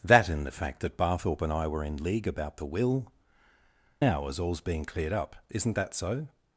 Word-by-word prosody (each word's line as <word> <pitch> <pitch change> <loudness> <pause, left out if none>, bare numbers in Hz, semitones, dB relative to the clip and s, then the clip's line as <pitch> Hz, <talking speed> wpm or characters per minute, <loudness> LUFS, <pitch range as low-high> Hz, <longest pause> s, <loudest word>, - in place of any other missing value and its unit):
That 120 -5 +10
and 75 -3 -2
the - - -5
fact - - -5
that - - -4
Barthorpe 90 0 +1
and 80 -1 0
I 80 0 0
were 75 0 -2
in 75 0 -5
league 105 +5 0
about 75 -1 -4
the 75 - -6
will? 125 - +1 0.9
Now 70 0 +3
as 70 - -4
all's 85 -2 -1
being 80 -4 -3
cleared 80 -3 -3
up, - - -2
isn't 115 - +1
that 95 -2 -1
so?" 120 - -1
85 Hz, 210 wpm, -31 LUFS, 75-105 Hz, 0.9 s, That